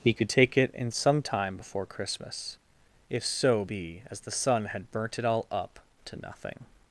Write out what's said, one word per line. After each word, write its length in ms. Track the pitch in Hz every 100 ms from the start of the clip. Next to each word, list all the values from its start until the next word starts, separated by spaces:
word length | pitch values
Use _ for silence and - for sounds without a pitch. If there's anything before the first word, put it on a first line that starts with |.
He 100 | 120
could 180 | 107 107
take 280 | - 127 -
it 140 | 131
in 180 | - 120
some 300 | - 143 147
time 360 | - 104 98 92
before 280 | - 196
Christmas, 680 | 190 - 98 - - - - - _ _ _ _ _
if 160 | 123
so 400 | - - 135 113
be 400 | 98 104 82 85 -
as 100 | 107
the 100 | -
sun 360 | - 139 120 104
had 240 | 101 -
burnt 280 | 110 110 -
it 60 |
all 220 | 117 113 -
up 280 | 98 92 - _ _
to 120 | - -
nothing. 500 | - - 50 50 - - _